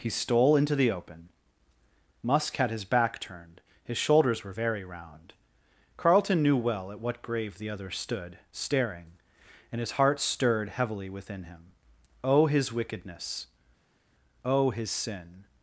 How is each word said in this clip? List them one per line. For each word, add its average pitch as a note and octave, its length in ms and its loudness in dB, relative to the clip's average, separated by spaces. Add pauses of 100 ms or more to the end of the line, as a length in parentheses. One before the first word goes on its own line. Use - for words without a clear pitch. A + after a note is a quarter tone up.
He A2+ 80 -4
stole B2 460 4
into D3 200 2
the C3+ 140 4
open. E2+ 400 -8 (920)
Musk C#3 340 0
had A#2+ 140 2
his A2 140 -6
back A#2+ 340 2
turned; E2+ 420 -16 (220)
his A#2+ 160 -6
shoulders D3 440 4
were G2 80 -10
very A2 320 -4
round. E2+ 520 -16 (640)
Carlton E3+ 440 4
knew C#3+ 140 6
well A2 340 0
at G#2 120 -12
what A#2+ 200 -4
grave A2 360 -4
the G#2+ 100 -8
other G2 220 -8
stood F2+ 480 -8 (120)
staring, F2+ 680 -4 (520)
and A#2 100 -4
his - 200 -4
heart C#3 240 4
stirred A2 480 0
heavily G#2+ 400 -4
within F#2+ 360 -10
him. F2 280 -18 (500)
Oh, C#3 220 6
his C#3+ 260 0
wickedness! F#2+ 760 -8 (960)
Oh, C3+ 260 4
his A2 220 -6
sin! F#2 500 -8 (200)